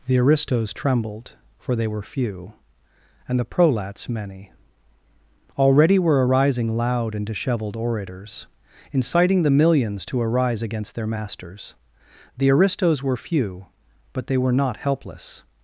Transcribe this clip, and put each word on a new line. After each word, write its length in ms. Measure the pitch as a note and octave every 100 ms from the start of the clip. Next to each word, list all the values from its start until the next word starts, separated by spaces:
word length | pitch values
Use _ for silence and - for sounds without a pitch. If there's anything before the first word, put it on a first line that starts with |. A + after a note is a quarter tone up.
| -
The 100 | B2+
aristos 560 | B2+ D3+ - A#2+ A2
trembled, 600 | - C#3 B2+ A2 G#2+ A#2+ - _ _
for 180 | -
they 120 | A#2 A2+
were 140 | G#2+
few, 520 | - - A#2 F#2 F#2 - _ _ _ _ _ _ -
and 120 | B2+
the 60 |
prolats 640 | A#2 - E3+ A2+ F#2+ G2+ -
many. 420 | A2+ G2+ F#2+ F#2 _ _ _ _ _ _ _ _ _ _ -
Already 420 | C#3 C3+ E3 F#3+
were 260 | E3+ C#3 B2+
arising 500 | C3 C#3 A#2+ A2+ A2+
loud 380 | A#2+ B2 A2+
and 120 | G#2 G#2
disheveled 500 | G#2+ - A#2 G#2+ A2
orators, 720 | A#2 A2+ F#2+ F#2 G#2 - - _ _ - -
inciting 500 | C3 B2+ E3+ F3+ F#3+
the 80 | D#3
millions 560 | C#3 D#3+ D#3+ A2 G2+ -
to 160 | B2+
arise 400 | A2+ A#2+ B2+ A2+
against 340 | A2 G#2+ G#2 -
their 120 | A2
masters. 680 | A2 G#2 - F2 G2+ - - _ _ _ - - -
The 120 | C3+
aristos 540 | C#3 F#3+ - F3 D3
were 140 | C3+ B2+
few, 480 | - E3 G#2 F2+ G2 _ _ _ _
but 140 | C3+ B2+
they 100 | C3
were 160 | B2+
not 240 | B2 C3+ G#2+
helpless. 680 | C#3 C3+ F#2+ F2 - - _ _